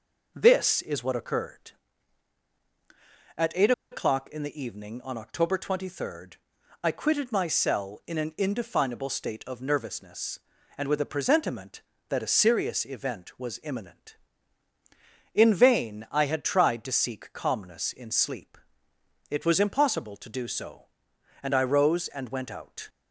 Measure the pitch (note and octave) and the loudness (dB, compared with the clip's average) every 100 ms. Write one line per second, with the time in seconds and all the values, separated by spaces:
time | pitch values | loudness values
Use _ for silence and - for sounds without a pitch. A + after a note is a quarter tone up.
0 | _ _ _ C#3+ G3 B3+ - - - C#3+ | _ _ _ 6 6 6 2 -2 -2 -4
1 | B2+ B2 - C3 D#2+ - - _ _ _ | -2 -4 -2 -2 -4 -12 -20 _ _ _
2 | _ _ _ _ _ _ _ _ _ _ | _ _ _ _ _ _ _ _ _ _
3 | _ _ _ - E3 F3 G#3+ - _ - | _ _ _ -2 -2 4 4 4 _ 0
4 | D#3 C3+ - D3+ D3 D3+ B2+ G2 G#2 A#2 | 2 2 -2 -8 -6 -4 -6 -6 -10 -10
5 | B2+ A#2+ G#2+ - E3 F#3 - F#3+ F#3 - | -8 -8 -8 0 2 2 -2 -4 -4 -6
6 | A2 E2+ F#2 - _ _ _ - E3+ - | -6 -6 -16 -20 _ _ _ -2 -2 0
7 | D4+ D4 C4 G#3 F3 - D#3+ A2 G2 G#2 | 0 0 0 -2 0 0 2 0 -2 -12
8 | - D#3+ D#3 - F#3+ G3+ - D#3+ C3 A#2 | -6 -2 -2 0 0 0 0 0 0 -2
9 | C3+ - B2 A2 - A#2+ C3 D3 A2 - | -6 -4 -6 -6 -8 -8 0 0 0 -10
10 | F2 F2+ - - _ _ _ - C#3 D3 | -12 -10 -10 -10 _ _ _ -6 -2 0
11 | C#3+ C#3+ C3+ D#4 G3+ A2+ F#2+ - _ _ | 0 -2 2 2 2 -6 -10 -18 _ _
12 | _ C3+ A2 - G#3+ A#3 C#3 G#2 A#2+ B2+ | _ -4 0 2 4 2 0 -4 -6 -6
13 | C3+ G#2 - - B2 - D3+ B2 F2+ - | -4 -6 -10 -10 -8 -6 -6 -6 -8 -18
14 | - - _ _ _ _ _ _ _ _ | -20 -20 _ _ _ _ _ _ _ _
15 | - _ _ G3 A3+ F3+ B3+ G#3+ A#2 G#2 | -20 _ _ 6 6 8 6 6 0 -8
16 | A2 D3 C#3+ D3+ - F#3 D3+ A#2 C3 - | -2 0 0 0 0 4 4 2 -4 -4
17 | - G#2+ - - D#3 A#2+ F2+ E2+ - - | -2 -6 -12 -4 -2 -2 -4 -8 -8 -8
18 | A#2 - - A#2 - - _ _ _ _ | -6 -2 -2 -4 -10 -20 _ _ _ _
19 | _ _ _ D3 E3 D#3+ G3+ - C#4+ - | _ _ _ -2 2 2 2 4 2 0
20 | G#2+ G2+ B2+ B2+ A#2+ - F2 A1+ _ _ | -6 -12 -8 -6 -6 -6 -8 -12 _ _
21 | _ _ _ - C3+ C3+ C3 C#3+ D3 F3 | _ _ _ -10 0 0 4 4 4 2
22 | - C#3+ B2 C3 B2+ F#2 C#2+ - - _ | -4 -8 -6 -6 -6 -10 -12 -16 -18 _
23 | _ | _